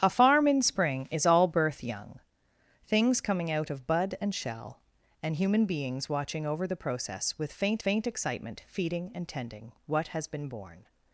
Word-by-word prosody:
A 190 - +8
farm 280 +7 +7
in 275 -2 +4
spring 150 - +2
is 160 0 +1
all 170 +2 +8
birth 160 -5 0
young 105 -4 -9 0.7
things 235 +4 +4
coming 175 -6 -1
out 155 0 -1
of 135 -3 -7
bud 170 +6 0
and 205 -1 -2
shell, 115 - -7 0.4
and 155 0 -2
human 200 +6 +3
beings 140 -8 -4
watching 145 +2 -3
over 150 +5 -2
the 185 0 -3
process 125 - -3
with 155 -2 -5
faint 210 +3 -1
faint 215 +2 0
excitement 240 - -5
feeding 175 -1 -4
and 175 -1 -8
tending 115 -4 -9
what 155 +1 -1
has 160 -2 -5
been 145 -2 -8
born. 95 -9 -14
160 Hz, 180 wpm, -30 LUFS, 140-195 Hz, 0.7 s, A